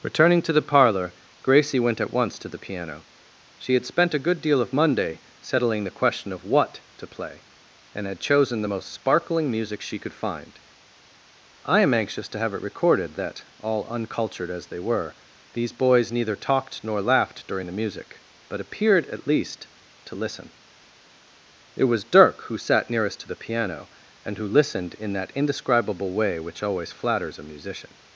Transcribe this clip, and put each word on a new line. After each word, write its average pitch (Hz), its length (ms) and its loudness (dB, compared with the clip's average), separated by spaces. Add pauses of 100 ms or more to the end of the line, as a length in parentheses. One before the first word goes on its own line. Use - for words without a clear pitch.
Returning 170 400 4
to 165 120 -4
the 147 100 4
parlor, 110 500 4 (300)
Gracie 131 360 4
went 117 220 2
at 107 100 -2
once 117 280 -2
to - 100 -12
the - 100 -10
piano. 82 460 -10 (540)
She - 160 0
had 123 100 2
spent 175 300 0
a 135 120 -2
good 170 140 0
deal 143 220 2
of 101 100 -2
Monday, 110 480 2 (220)
settling 117 420 0
the 95 60 -4
question - 420 -2
of 90 140 -10
what 127 340 0 (160)
to - 120 -14
play, 78 340 -12 (520)
and 104 120 -6
had 98 140 -6
chosen 127 420 2
the 107 60 -2
most 98 240 -6
sparkling 160 580 0
music 110 320 -4
she - 160 -8
could - 160 -8
find. 80 460 -8 (1040)
I 170 160 4
am 156 140 6
anxious 107 360 -2
to - 80 -8
have 110 160 -2
it 95 80 -6
recorded, 101 540 0
that, 92 280 -6 (160)
all 110 300 -2
uncultured 110 640 -4
as 87 160 -8
they 87 120 -8
were, 95 360 -2 (380)
these 120 180 -2
boys 123 400 4
neither 113 240 -2
talked - 480 -2
nor 107 180 -2
laughed 117 460 0
during 95 180 -6
the 87 80 -8
music, 98 480 -6 (280)
but 98 120 -6
appeared 185 460 2
at 107 200 -8
least 139 400 -2 (380)
to - 100 -12
listen. - 360 -8 (1200)
It 135 100 2
was 117 200 2
Dirk 180 380 6
who 110 160 -6
sat 117 320 0
nearest 110 300 -2
to - 60 -16
the 92 80 -8
piano, 101 540 -6 (380)
and 104 100 -6
who 110 100 -6
listened 98 520 2
in 104 140 -6
that 95 220 -6
indescribable 110 800 -2
way 98 260 0
which 82 240 -8
always 92 300 -4
flatters 95 460 -4
a 73 40 -14
musician. 76 540 -12 (180)